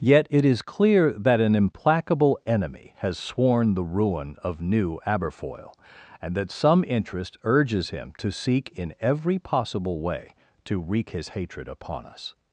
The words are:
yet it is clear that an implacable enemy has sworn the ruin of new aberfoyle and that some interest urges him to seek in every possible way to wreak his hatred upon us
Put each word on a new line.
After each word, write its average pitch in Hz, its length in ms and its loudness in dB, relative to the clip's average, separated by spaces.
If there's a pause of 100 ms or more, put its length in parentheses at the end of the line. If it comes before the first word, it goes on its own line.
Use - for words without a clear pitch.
yet 143 280 6
it 143 120 4
is 131 200 4
clear 196 500 2
that 113 260 2
an 110 140 4
implacable 143 920 2
enemy 92 500 -4
has 92 220 -4
sworn 117 560 2
the 90 80 -2
ruin 85 580 -2
of 85 180 -6
new 87 460 0
aberfoyle 85 680 -6 (460)
and 87 140 -8
that 95 160 -4
some 165 360 4
interest 98 580 -4
urges 113 480 0
him 64 240 -10
to 104 160 -4
seek 127 480 -2
in 85 220 -6
every 156 380 -2
possible 98 600 -4
way 78 360 -6 (280)
to 101 160 -4
wreak 98 300 -4
his 85 200 -8
hatred 85 380 -10
upon 67 380 -12
us - 300 -18 (180)